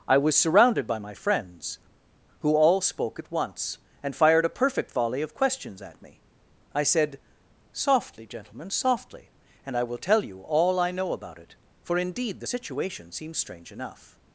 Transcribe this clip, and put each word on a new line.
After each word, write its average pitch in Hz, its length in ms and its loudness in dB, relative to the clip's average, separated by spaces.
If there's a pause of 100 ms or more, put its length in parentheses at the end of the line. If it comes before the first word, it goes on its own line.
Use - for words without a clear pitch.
"I 131 100 6
was 143 180 2
surrounded 170 520 4
by 113 100 0
my 104 160 -8
friends, 95 640 -4 (640)
who 151 160 2
all 170 260 6
spoke - 360 -2
at - 140 -12
once, 135 460 -4 (260)
and 139 120 -4
fired 160 280 6
a - 160 -2
perfect 247 320 0
volley 123 300 0
of 151 120 -6
questions 185 480 -2
at 87 200 -14
me. - 200 -20 (520)
I 147 100 0
said, 147 380 0 (500)
'Softly, 214 560 0
gentlemen, 120 420 -12
softly, - 600 -2 (340)
and 127 120 -4
I 123 60 0
will 120 160 -4
tell 202 260 2
you 95 160 -12
all 175 380 2
I 180 120 0
know 180 220 -4
about 90 260 -10
it, - 160 -20 (260)
for 175 160 -2
indeed 180 440 -4
the 117 60 -8
situation 160 680 -6
seems 160 260 -8
strange 85 320 -10
enough. 110 480 -12 (160)